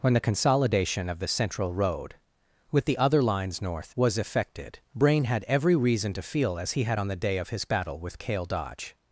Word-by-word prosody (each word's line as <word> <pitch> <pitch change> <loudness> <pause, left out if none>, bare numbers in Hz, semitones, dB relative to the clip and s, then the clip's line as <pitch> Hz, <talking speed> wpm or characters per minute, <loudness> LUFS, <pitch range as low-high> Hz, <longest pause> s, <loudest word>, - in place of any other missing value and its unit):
When 130 -2 +4
the 120 - +5
consolidation 105 -5 +2
of 85 -1 -6
the 95 - -5
Central 95 -5 -1
road 95 -2 -2 0.6
with 145 - +3
the 145 -4 +1
other 140 +3 +5
lines 95 -7 -1
north 85 -5 -7
was 125 -3 +3
effected, - - -4 0.2
Braine 145 0 +4
had 115 -4 -1
every 155 +6 +4
reason 115 - +2
to - - -7
feel 130 - -1
as 90 +2 -3
he 130 - 0
had 110 -2 -1
on 100 0 -2
the 95 - -4
day 95 +1 -1
of 90 - -6
his - - -4
battle 70 +1 -2
with 90 +1 -10
Cale 100 -7 -4
Dodge. - - -7
105 Hz, 210 wpm, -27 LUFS, 95-130 Hz, 0.6 s, the